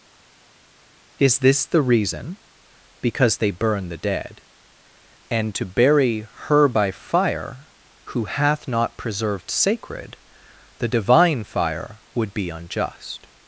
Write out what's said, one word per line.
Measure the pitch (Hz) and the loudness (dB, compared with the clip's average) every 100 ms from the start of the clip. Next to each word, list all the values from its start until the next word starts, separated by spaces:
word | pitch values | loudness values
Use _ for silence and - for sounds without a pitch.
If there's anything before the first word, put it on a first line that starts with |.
| _ _ _ _ _ _ _ _ _ _ _ - | _ _ _ _ _ _ _ _ _ _ _ 2
Is | 135 - | 2 6
this | 131 139 - | 4 4 2
the | 165 | 2
reason, | 131 117 101 - - 196 _ _ _ - _ _ | 4 2 2 -4 -10 -12 _ _ _ -20 _ _
because | 120 - 120 - | -4 0 0 2
they | 104 | -2
burn | 92 110 101 92 | 0 -2 -2 -6
the | 82 | -6
dead, | 101 92 - - _ _ _ _ _ _ _ _ _ | -4 -4 -6 -16 _ _ _ _ _ _ _ _ _
and | 117 110 | -4 -2
to | - 98 | -4 -4
bury | 95 131 147 131 110 104 - - | 2 4 4 2 0 -8 -16 0
her | 147 143 | 4 4
by | 113 98 | 4 0
fire | - - 175 190 80 85 127 - _ _ _ - | -2 -2 0 0 -2 -6 -12 -20 _ _ _ -6
who | 123 | -6
hath | 107 - 143 151 - | -4 0 0 0 -2
not | 117 117 - | -2 -2 -4
preserved | 120 101 110 98 - | -8 -4 -2 -4 -4
sacred | - 190 226 - - 113 - - - - - - _ | -2 0 -2 -6 -12 -12 -18 -20 -20 -20 -20 -20 _
the | 117 | -2
divine | 117 101 135 175 135 | 0 4 4 4 0
fire | 107 98 85 80 82 107 _ | -4 -2 -2 -4 -8 -14 _
would | - 110 | -4 -4
be | 107 90 | -4 -6
unjust? | 82 85 110 98 - - - - _ | -8 -8 -4 -4 -6 -16 -16 -18 _